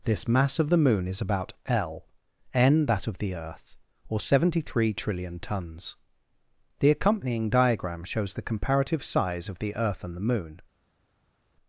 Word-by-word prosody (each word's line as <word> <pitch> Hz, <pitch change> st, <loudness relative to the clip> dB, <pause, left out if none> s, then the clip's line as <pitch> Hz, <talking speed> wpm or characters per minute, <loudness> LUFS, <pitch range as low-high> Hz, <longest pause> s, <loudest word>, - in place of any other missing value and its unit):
This 110 Hz, -7 st, 0 dB
mass 130 Hz, +5 st, +4 dB
of 160 Hz, -1 st, +1 dB
the 175 Hz, -, +6 dB
Moon 115 Hz, -, +3 dB
is 95 Hz, +1 st, -3 dB
about 95 Hz, -3 st, -2 dB
l, -, -, -2 dB, 0.5 s
n 140 Hz, +5 st, +5 dB
that 105 Hz, -4 st, 0 dB
of 110 Hz, -6 st, -6 dB
the 95 Hz, -3 st, -3 dB
Earth, 80 Hz, -1 st, -12 dB, 0.3 s
or 110 Hz, -, -1 dB
seventy 165 Hz, +7 st, +4 dB
three 115 Hz, -6 st, 0 dB
trillion 90 Hz, -4 st, -3 dB
tons. 85 Hz, -3 st, -6 dB, 0.8 s
The 140 Hz, -, +6 dB
accompanying 130 Hz, -, +1 dB
diagram 110 Hz, -9 st, +2 dB
shows 100 Hz, +2 st, -2 dB
the -, -, -6 dB
comparative 135 Hz, +6 st, -1 dB
size 90 Hz, 0 st, 0 dB
of 95 Hz, -3 st, -9 dB
the 105 Hz, -1 st, -4 dB
Earth 110 Hz, -5 st, -2 dB
and 90 Hz, -1 st, -8 dB
the 100 Hz, +5 st, -4 dB
Moon. 90 Hz, -9 st, -3 dB
110 Hz, 160 wpm, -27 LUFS, 90-130 Hz, 0.8 s, the